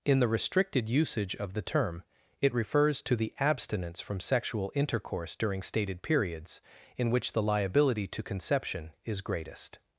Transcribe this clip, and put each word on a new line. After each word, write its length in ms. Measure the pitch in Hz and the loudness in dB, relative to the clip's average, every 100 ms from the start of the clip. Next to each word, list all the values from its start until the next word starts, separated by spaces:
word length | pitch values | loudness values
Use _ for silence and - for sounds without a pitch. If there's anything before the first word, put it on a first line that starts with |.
In 140 | - 135 | 4 4
the 100 | 120 | 4
restricted 600 | 110 - 185 190 139 110 | 2 2 2 2 0 2
usage 460 | 131 160 - 98 | 2 2 0 -2
of 180 | - 98 | -4 -4
the 80 | 95 | -4
term, 400 | - 156 104 85 - _ _ _ | -2 0 0 -4 -12 _ _ _
it 140 | 139 | 0
refers 480 | 120 110 147 151 147 | 0 0 2 2 0
to 160 | - 113 | 0 0
the 160 | 110 - | 0 0
abstinence 640 | 139 143 - 98 87 85 | 0 0 0 -2 -4 -8
from 220 | - 92 | -6 -4
sexual 500 | - 123 - 107 98 | 0 0 0 -4 -2
intercourse 640 | 143 143 113 - 92 85 - | 0 0 -2 -2 -6 -6 -2
during 260 | 107 98 | -2 0
stated 400 | - 113 98 90 | -2 -2 -2 -4
periods 600 | - 151 92 80 82 - - - - - | 0 0 0 -4 -8 -10 -12 -20 -14 -2
in 140 | 117 | 2
which 240 | 120 - | 2 0
the 100 | 113 | 0
liability 640 | 107 104 98 139 143 107 95 | 2 2 2 4 4 2 -2
to 160 | - | -4
conception 680 | - 95 - 139 - 85 80 _ | -4 -4 0 -2 -2 -8 -10 _
is 160 | - 98 | -6 -4
greatest. 600 | 101 87 73 - - - _ | -2 -4 -4 -8 -10 -10 _